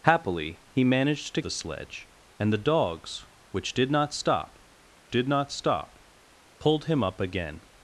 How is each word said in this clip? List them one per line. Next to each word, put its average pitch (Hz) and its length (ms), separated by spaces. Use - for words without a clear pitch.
Happily 87 640
he 127 140
managed 131 520
to 165 80
the - 80
sledge, - 580
and 107 140
the 107 40
dogs, 107 680
which - 220
did 131 180
not 147 220
stop - 460
did 123 180
not 139 220
stop, - 480
pulled 151 260
him 151 180
up 95 180
again. 87 440